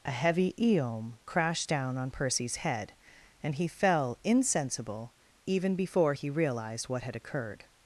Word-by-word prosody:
A 145 - -4
heavy 170 +8 +2
eom 120 - +1
crashed 165 -2 +1
down 130 -5 0
on 130 0 -4
Percy's 125 -2 0
head, - - -3 0.5
and 150 0 -2
he 175 +4 0
fell 155 - +2
insensible 130 - +1 0.3
even 190 0 +1
before 180 -5 +3
he 145 +1 -4
realized 120 -8 -2
what 125 -1 -3
had 125 -2 -7
occurred. 115 - -8
145 Hz, 145 wpm, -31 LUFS, 120-175 Hz, 0.5 s, before